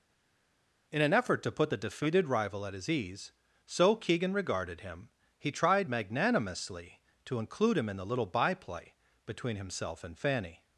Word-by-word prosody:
In 150 0 +3
an 145 - +4
effort 245 - +4
to - - -1
put 155 0 +1
the - - -2
defeated 165 +3 +1
rival 105 -4 -1
at 100 - -7
his 95 -2 -9
ease, 100 - -3 0.3
so 185 +5 +6
Keegan 185 -4 +1
regarded 95 - -2
him, 90 -2 -13 0.3
he 145 - -3
tried 190 +7 +3
magnanimously 95 -4 -1 0.2
to 125 -3 -4
include 215 - +1
him 110 - 0
in 100 - -5
the 95 -1 -8
little 120 +1 -1
byplay 90 - -1 0.3
between 120 -4 -5
himself 95 -2 -7
and 85 -3 -12
Fanny. 115 - -2
120 Hz, 160 wpm, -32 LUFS, -, 0.3 s, so